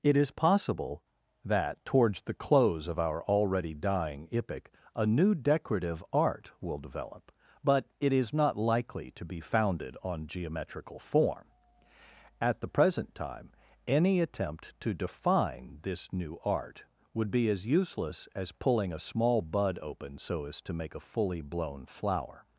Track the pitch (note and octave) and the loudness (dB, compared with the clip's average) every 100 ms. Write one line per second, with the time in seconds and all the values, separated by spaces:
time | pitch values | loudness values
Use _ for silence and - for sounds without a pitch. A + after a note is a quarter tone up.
0 | D3 C#3 C#3+ - D#3+ G3+ - E2+ C2+ D2 | 6 4 2 2 4 4 2 -4 -4 -8
1 | _ _ _ _ F#2 G2+ D2+ - - C3+ | _ _ _ _ 0 2 2 -6 0 4
2 | A#2 F#2+ - - - C#3 A#2 E2 E2 E2 | 4 2 -8 -10 4 6 6 2 -4 -2
3 | E2 D#2+ - G#2 G2+ F#2 E2 D2+ G2 G2 | -2 -2 2 2 4 0 -2 -2 0 0
4 | D#2+ D2+ E2+ A#2+ - - - _ - - | -2 -6 -4 -4 -4 -10 -10 _ -12 -2
5 | A2 A#2 G3+ F3+ C3 D#3 - G2+ E2+ E2 | 2 4 4 2 2 0 0 -2 -2 -4
6 | - C#3+ D#3 - - - F2+ D2 C#2+ D2 | -2 0 2 -2 -12 -10 -6 -6 -6 -8
7 | A#1 - - _ _ _ C#3 C#3 - _ | -8 -12 -20 _ _ _ 2 2 2 _
8 | C#3+ C3 A#2 D3+ D3+ - A2+ A#2 A#2+ F2 | 2 2 2 2 2 2 2 2 0 -10
9 | B1+ - E2 F2 - A2+ G#2+ F2 C2 - | -10 -10 -8 -8 0 2 2 0 -4 -8
10 | F#2 E2+ D#2 F#2 E2 D#2+ D2+ - - - | -6 -6 -6 -6 -4 -6 -6 -10 -12 -16
11 | - D3 A#2 - - _ _ _ _ - | 0 2 2 -2 -14 _ _ _ _ -20
12 | - - - _ A#2 A#2 - - F3 F3 | -20 -20 -20 _ -2 0 -2 4 4 2
13 | E2 - D2 A1+ - _ _ _ - C#3 | -8 -8 -8 -8 -16 _ _ _ 0 2
14 | F3+ F#3 E3 - E2+ D#2 - _ A#2 F2+ | 4 2 0 -2 -4 -4 -14 _ -4 -2
15 | F2+ - F3 F#3 F2+ B1+ - D2 F#2+ F2 | -4 -2 2 2 2 -4 -14 -8 -6 -6
16 | - F#2 E2 E2+ G#2+ F2+ B1 - - _ | -4 -4 -4 -4 -2 -2 -4 -14 -20 _
17 | _ A2+ G#2+ B2 A2+ G2 G#2 D#3+ F#3 - | _ -4 0 2 2 0 2 0 0 -4
18 | D#2+ D#2 - - F#2+ - C#3 A#2+ F#2+ E2 | -6 -6 -10 -6 -8 -2 0 2 0 -6
19 | - A2+ A#2 A#2+ D#2+ G2+ G2+ F2+ D2+ C#2 | -6 0 2 2 0 0 0 -2 -8 -8
20 | C#2+ C#2+ - E2+ D2 C#2+ - E2+ D#2+ - | -10 -12 -6 -4 -4 -10 -8 -6 -6 -10
21 | - - G2+ F2 D2 E2+ D#2 C#2 B1+ - | -8 -2 -2 -2 -4 -4 -4 -8 -14 -6
22 | G#2 F2+ B1+ - _ | -2 -2 -4 -16 _